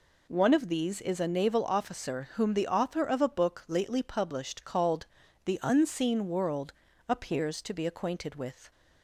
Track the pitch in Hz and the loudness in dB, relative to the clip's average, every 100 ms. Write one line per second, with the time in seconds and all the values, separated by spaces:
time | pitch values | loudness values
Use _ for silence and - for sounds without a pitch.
0 | _ _ _ 170 202 311 208 165 170 202 | _ _ _ 4 6 6 4 -2 -2 -4
1 | - 180 170 180 208 226 - 196 - - | -4 -2 0 2 2 2 2 -2 -2 -10
2 | - 127 135 - 214 202 - 190 262 320 | -6 -6 -6 -2 0 2 2 0 0 0
3 | 302 254 277 - 175 - - 165 202 247 | 0 2 0 2 0 0 -2 -2 0 -2
4 | - - 185 139 135 - - 185 175 160 | -2 -4 -2 -4 -8 -12 -4 2 2 0
5 | - _ - _ - 190 - 269 311 - | -6 _ -20 _ -4 -2 4 4 4 2
6 | 254 226 196 175 185 147 139 _ _ _ | 0 2 0 0 0 -2 -6 _ _ _
7 | - 240 - 156 156 156 - 180 165 - | -4 -4 -2 -2 -2 -4 -8 -4 -4 -4
8 | 180 175 151 143 127 - - _ _ _ | -6 -4 -8 -8 -10 -10 -20 _ _ _